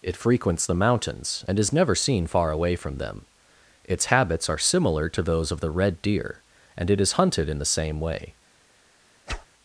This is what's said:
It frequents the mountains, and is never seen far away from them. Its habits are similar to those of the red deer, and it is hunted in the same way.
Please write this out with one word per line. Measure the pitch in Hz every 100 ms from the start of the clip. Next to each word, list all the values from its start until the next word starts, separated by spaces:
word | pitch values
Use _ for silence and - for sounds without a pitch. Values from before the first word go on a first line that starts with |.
It | 92 -
frequents | 117 127 101 82
the | -
mountains, | 90 110 120 - - - - -
and | 98
is | 104
never | 151 165
seen | 92 - 113 85
far | 92 82
away | 78 87 87
from | 78 67
them. | 60 50 - _ _ _ _ _
Its | - 90 -
habits | 131 107 80 -
are | 78
similar | - 180 131 76 78
to | -
those | 85 82 80
of | 82
the | 80
red | 82 101 85
deer, | 104 104 - - _ _ - -
and | 92
it | 101
is | 95
hunted | - 185 - 76
in | 73
the |
same | 73 - 78 76
way. | 80 76 85 - _ _ _ _ _ _ _ _ - - - _